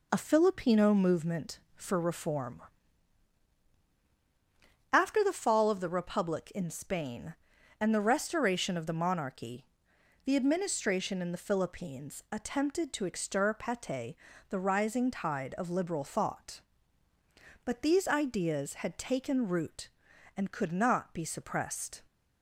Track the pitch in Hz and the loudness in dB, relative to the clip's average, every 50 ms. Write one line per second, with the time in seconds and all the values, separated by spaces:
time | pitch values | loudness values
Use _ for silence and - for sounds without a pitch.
0 | _ _ - - - - 302 311 339 381 370 - - 254 220 214 208 208 208 202 | _ _ -2 -2 2 4 4 6 6 6 4 2 2 4 6 6 6 6 6 6
1 | 190 180 180 170 156 170 165 165 - - - - _ _ - - - - 202 175 | 4 4 2 2 0 -4 -4 -4 -6 -10 -14 -16 _ _ -20 -16 -4 -2 -2 0
2 | 165 175 165 - - 170 151 143 127 123 - - - - _ _ _ _ _ _ | 0 0 -2 -2 -4 -4 -4 -4 -6 -8 -10 -14 -20 -20 _ _ _ _ _ _
3 | _ _ _ _ _ _ _ _ _ _ _ _ _ _ _ _ _ _ _ _ | _ _ _ _ _ _ _ _ _ _ _ _ _ _ _ _ _ _ _ _
4 | _ _ _ _ _ _ _ _ _ _ _ _ - _ _ _ _ _ - 302 | _ _ _ _ _ _ _ _ _ _ _ _ -20 _ _ _ _ _ 4 4
5 | 370 - - 427 403 403 339 - - 247 220 220 220 214 214 185 185 165 175 180 | 4 4 2 2 2 2 0 0 2 4 4 6 6 4 2 0 -2 -2 -2 -4
6 | 170 - - 220 185 165 156 127 - - - 202 180 165 - - - - 196 170 | -4 -2 -2 -2 0 0 -2 -4 -6 -8 -6 -6 -4 -4 -6 -10 -4 -4 -4 -2
7 | 151 127 120 104 - 160 - _ _ _ _ _ _ _ - _ 214 220 220 214 | -2 -6 -8 -10 -12 -14 -14 _ _ _ _ _ _ _ -4 _ 2 2 2 4
8 | 202 214 262 302 - - - 330 262 196 185 170 - - 180 170 160 160 165 160 | 4 4 4 2 2 -2 0 2 4 4 2 2 0 -2 -2 -4 -4 -4 -2 0
9 | 165 180 185 170 143 127 - - - 117 123 127 - _ _ _ _ _ _ _ | 0 0 0 0 -2 -6 -8 -10 -12 -12 -12 -14 -16 _ _ _ _ _ _ _
10 | _ _ _ _ _ - 269 277 240 277 311 359 403 381 - - - 220 185 185 | _ _ _ _ _ 2 2 4 4 4 2 2 0 -2 -4 -2 0 0 0 0
11 | 185 - 196 185 180 175 175 175 - - 202 190 185 175 - - 180 175 - 127 | -2 -4 -4 -4 -4 -4 -6 -8 -2 0 0 2 2 -2 -4 -10 -12 -10 -10 -10
12 | 147 135 - - _ _ 214 214 - - - 285 277 294 - - 330 262 - - | -12 -12 -12 -14 _ _ -10 -8 -8 -4 -2 -2 -2 -2 -2 -4 -4 -4 -4 -4
13 | 202 170 - - - - - 196 196 214 220 - - - 233 - - - 139 131 | -4 -4 -4 -6 -8 -2 0 2 2 2 0 -2 -4 -6 -6 -6 -6 -8 -6 -6
14 | 117 113 165 _ - - - - - _ - 185 180 196 190 202 214 220 220 247 | -6 -8 -12 _ -20 -20 -20 -20 -10 _ -6 -2 0 2 2 2 0 0 0 0
15 | 247 254 - - - 165 147 135 135 - - - 185 170 175 190 185 165 170 147 | 0 0 -2 -2 -2 -2 -2 -2 -4 -6 -6 -6 -6 -2 -2 -2 -2 -2 -2 -4
16 | 139 - - 220 190 - - - _ - - - _ _ _ _ _ _ _ _ | -4 -2 -2 0 0 0 -2 -8 _ -18 -18 -18 _ _ _ _ _ _ _ _
17 | _ _ _ _ _ _ _ - - - - - _ - 240 - - 302 339 392 | _ _ _ _ _ _ _ -20 -20 -20 -20 -10 _ -6 -4 0 2 4 4 4
18 | - - 277 294 302 254 - 208 170 165 156 143 139 - - - - 180 - - | 4 2 2 2 2 0 0 0 0 2 0 0 -2 -4 -6 -6 -6 -6 -6 -6
19 | - - 254 262 - - 277 262 240 185 175 170 156 - _ - - - _ _ | -2 0 -2 0 0 0 0 2 2 2 0 0 0 -2 _ -14 -18 -18 _ _
20 | _ _ - - - - _ - 202 180 - - 220 160 170 185 226 254 214 170 | _ _ -20 -20 -20 -12 _ -4 -4 -4 -2 -2 -2 -2 0 2 4 4 2 2
21 | - - _ - 160 - - 160 - - - 160 123 - - - - - - - | 0 -6 _ -8 -8 -6 -8 -10 -10 -4 -4 -4 -2 -4 -6 -10 -10 -12 -12 -18
22 | - _ _ _ _ _ _ _ | -20 _ _ _ _ _ _ _